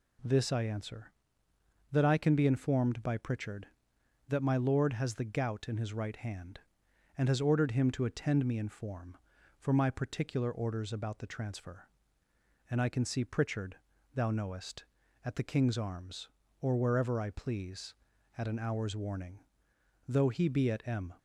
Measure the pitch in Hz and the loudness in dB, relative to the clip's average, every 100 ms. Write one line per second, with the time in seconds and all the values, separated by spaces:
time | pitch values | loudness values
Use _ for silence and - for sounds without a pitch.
0 | _ _ 120 135 127 127 113 107 - 110 | _ _ 2 2 2 -2 -2 -4 -8 -16
1 | - _ _ _ _ _ _ _ _ 147 | -20 _ _ _ _ _ _ _ _ 4
2 | 147 156 165 147 143 127 - 135 123 123 | 4 4 4 6 6 4 2 2 2 0
3 | 123 113 - 127 - 101 101 _ _ _ | -2 -4 -2 -4 -4 -10 -14 _ _ _
4 | _ _ - 139 135 131 127 139 147 117 | _ _ -4 0 2 2 4 4 2 0
5 | 131 110 113 120 123 107 - 110 110 107 | -4 0 -2 0 -2 -4 -4 -4 -2 -4
6 | 107 104 117 95 87 - _ _ _ _ | -6 -6 -8 -8 -10 -16 _ _ _ _
7 | _ - 131 131 143 151 147 120 131 127 | _ 0 2 4 4 4 4 4 2 2
8 | 120 - - 143 123 113 107 - 107 92 | -2 -2 2 4 4 0 -4 -6 -8 -8
9 | 87 90 _ _ _ _ - 135 135 - | -14 -18 _ _ _ _ 2 4 4 0
10 | 131 - 156 135 120 - 117 110 104 110 | -6 -4 -4 -2 -2 -2 -2 -2 -4 -6
11 | 110 107 - - 107 98 - 87 - _ | -6 -8 -10 -8 -8 -8 -14 -18 -20 _
12 | _ _ _ _ _ _ _ 120 123 127 | _ _ _ _ _ _ _ -2 0 -2
13 | 117 131 120 - 143 - 95 - _ _ | -2 -2 -2 0 0 -2 -10 -14 _ _
14 | _ 127 113 110 98 92 - - - _ | _ -4 0 0 -4 -8 -12 -16 -20 _
15 | _ _ 123 - - 143 127 113 104 87 | _ _ -8 -6 -2 2 4 2 -4 -6
16 | 95 - - _ _ _ 135 123 123 120 | -10 -14 -16 _ _ _ 0 2 4 2
17 | 123 117 104 - - 110 92 95 - _ | 2 -2 -2 -6 -4 -4 -4 -10 -14 _
18 | _ _ _ - 113 110 113 110 110 107 | _ _ _ -6 -4 -2 -2 -2 -2 -4
19 | 101 95 90 95 _ _ _ _ _ _ | -4 -4 -8 -14 _ _ _ _ _ _
20 | - 131 139 117 170 135 127 110 - 110 | 0 2 2 2 0 2 2 0 -4 -4
21 | 90 - | -6 -10